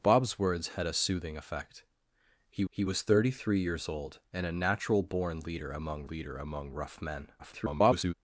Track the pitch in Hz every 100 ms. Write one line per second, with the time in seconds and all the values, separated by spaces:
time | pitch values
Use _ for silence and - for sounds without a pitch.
0 | 101 123 127 - 95 87 80 - 85 78
1 | - 92 80 76 - 73 - - _ _
2 | _ _ _ _ _ - 95 - 95 95
3 | - 107 123 131 - 98 87 82 - 78
4 | 69 - _ 92 87 87 90 101 - 104
5 | 90 92 87 82 80 82 73 76 78 76
6 | 73 80 76 69 73 73 71 69 71 -
7 | 82 71 - _ - - 113 73 110 123
8 | 92 85